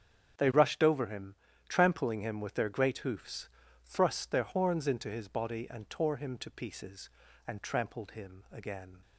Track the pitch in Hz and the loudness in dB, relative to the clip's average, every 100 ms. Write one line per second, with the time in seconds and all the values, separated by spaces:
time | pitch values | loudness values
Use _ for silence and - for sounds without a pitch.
0 | _ _ _ - 139 135 143 - 160 143 | _ _ _ 0 4 8 6 6 4 4
1 | 104 104 98 - _ _ _ - 180 - | -2 -4 -10 -14 _ _ _ 6 6 4
2 | 123 110 110 107 104 - 107 104 135 - | -2 -2 -2 -4 -4 -2 -2 2 0 2
3 | 135 101 - - - - - - - - | -4 -6 -8 -12 -14 -20 -20 -20 -8 2
4 | 180 - - 135 113 185 185 170 139 120 | 2 2 -2 0 0 0 2 2 0 -2
5 | 113 110 101 113 113 113 - 117 104 - | -2 -6 -6 -4 -4 -4 -6 -10 -12 -2
6 | 156 135 139 123 - - 117 - 98 98 | 0 0 -6 -6 -10 -8 -10 -8 -14 -14
7 | - _ - - - 107 - 131 110 - | -20 _ -20 -14 -10 -10 -2 -2 -2 -6
8 | 104 113 98 92 - 135 107 98 92 90 | -10 -10 -12 -16 -16 -10 -8 -8 -10 -20
9 | _ | _